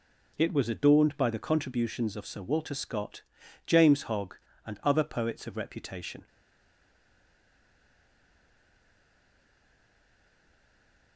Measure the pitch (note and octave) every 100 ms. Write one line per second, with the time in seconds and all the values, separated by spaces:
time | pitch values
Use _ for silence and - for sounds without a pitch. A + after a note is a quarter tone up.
0 | _ _ _ - E3 D3+ A2+ G#2+ C#3+ D3
1 | D3+ - B2 G#2+ - D#3 - A#2+ A#2 -
2 | A2+ G#2 - - F#2+ D#3 - C3+ - A2
3 | G#2 - _ _ - - - E3 D#3+ C#3
4 | - G#2+ G2 - _ _ - G#2 D3 C#3+
5 | D3 - A#2 A2 - G#2 G2+ A#2 - F#2
6 | - - - _ _ _ _ _ _ _
7 | _ _ _ _ _ _ _ _ _ _
8 | _ _ _ _ _ _ _ _ _ _
9 | _ _ _ _ _ _ _ _ _ _
10 | _ _ _ _ _ _ _ _ _ _
11 | _